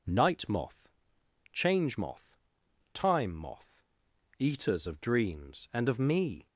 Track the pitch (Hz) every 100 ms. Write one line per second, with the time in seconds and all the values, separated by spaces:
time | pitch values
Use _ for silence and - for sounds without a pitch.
0 | - 95 160 165 - 101 64 - - _
1 | _ _ _ _ _ - 175 190 151 110
2 | 76 64 _ _ _ _ _ _ _ -
3 | 190 170 104 82 76 55 - _ _ _
4 | _ _ _ _ 139 139 - 90 87 78
5 | - 120 104 76 71 - - 120 120 120
6 | 135 170 175 85 -